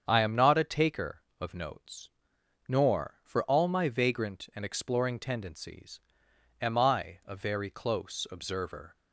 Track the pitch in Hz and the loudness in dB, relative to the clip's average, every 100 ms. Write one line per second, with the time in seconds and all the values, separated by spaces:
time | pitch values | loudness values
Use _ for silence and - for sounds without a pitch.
0 | - 113 110 113 131 151 156 - 156 - | 4 4 4 6 6 6 0 2 0 0
1 | 80 - _ _ 87 90 78 - - - | -6 -8 _ _ -8 -6 -8 -10 -16 -18
2 | - _ _ _ _ _ - 127 143 92 | -18 _ _ _ _ _ -2 2 4 2
3 | - _ _ 123 - 143 180 185 165 117 | -2 _ _ -2 2 2 4 2 0 2
4 | 123 120 107 95 - - 101 - - 123 | 2 2 -4 -4 -12 -8 -6 -6 -2 0
5 | 127 120 - 120 95 82 - 82 - - | 0 -2 -4 -6 -6 -12 -14 -14 -18 -20
6 | _ _ _ _ _ _ 117 117 131 117 | _ _ _ _ _ _ -2 4 4 2
7 | 85 90 - 101 104 104 101 - 120 104 | -4 -14 -14 -6 -4 -2 -4 -4 -2 -2
8 | 90 - - 90 - 92 90 - 87 _ | -4 -10 -10 -10 -6 -4 -4 -8 -14 _
9 | _ | _